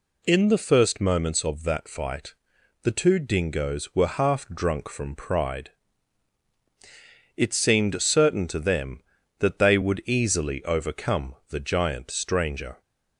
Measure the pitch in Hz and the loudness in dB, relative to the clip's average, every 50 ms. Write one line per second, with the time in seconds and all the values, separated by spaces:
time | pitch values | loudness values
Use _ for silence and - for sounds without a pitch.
0 | _ _ _ _ _ - 175 185 202 208 - - - - 147 127 113 - - - | _ _ _ _ _ 2 4 4 6 4 2 2 2 4 6 6 6 4 2 0
1 | 98 95 90 85 82 80 78 - - 82 73 76 78 82 78 76 _ - - - | 2 2 2 2 2 0 -2 -2 -2 -4 -4 -2 -2 -2 -2 -2 _ -10 -8 -6
2 | 73 65 65 71 - - _ _ _ _ _ _ _ _ _ _ _ 120 110 - | -6 -6 -6 -8 -12 -16 _ _ _ _ _ _ _ _ _ _ _ -2 -2 2
3 | - 175 190 185 147 - 104 90 85 80 73 82 73 71 71 76 - - _ 95 | 2 4 4 4 0 0 0 0 0 -2 -2 -4 -4 -2 -4 -6 -8 -4 _ 0
4 | 90 82 - - 139 139 139 131 - - 87 - 90 85 78 71 - - - - | 0 0 2 0 0 0 0 -2 -6 -12 -8 -2 -2 -2 -2 -2 -6 -10 -10 -10
5 | 73 69 73 - - - 92 85 76 65 65 67 67 - _ _ _ _ _ _ | -10 -10 -10 -12 -6 -2 0 0 0 -2 -4 -8 -12 -14 _ _ _ _ _ _
6 | _ _ _ _ _ _ _ _ _ _ _ _ _ _ _ _ - - - - | _ _ _ _ _ _ _ _ _ _ _ _ _ _ _ _ -20 -20 -20 -20
7 | - - - _ _ _ _ - 123 113 - - - 123 113 107 107 101 95 90 | -20 -20 -20 _ _ _ _ -2 -2 0 0 -2 2 4 4 4 4 0 -2 -2
8 | - - - 156 151 151 - 107 90 82 - 80 76 95 92 76 67 67 64 - | -2 0 2 4 4 4 2 0 -4 -4 -4 -2 0 0 0 0 -2 -6 -12 -14
9 | _ _ _ _ _ _ _ _ - 98 - _ 104 101 101 98 92 98 98 90 | _ _ _ _ _ _ _ _ 0 0 2 _ 4 6 6 4 4 0 -2 -2
10 | - - 123 123 120 107 92 87 76 71 69 65 - 85 85 80 76 78 73 - | -2 -2 0 0 0 0 0 -2 -2 -4 -6 -6 -4 -2 -2 -2 -2 -4 -8 -6
11 | - - 110 80 69 65 69 _ _ _ - 73 69 - 92 90 87 80 69 62 | -4 -2 -2 -2 -2 -6 -12 _ _ _ -10 -8 -4 -2 -2 0 0 -2 -4 -6
12 | 65 - - - - - 92 90 85 76 71 73 76 62 60 _ _ _ _ _ | -10 -10 -8 -8 -4 -2 -2 -2 0 -2 -4 -8 -10 -12 -14 _ _ _ _ _
13 | _ _ _ | _ _ _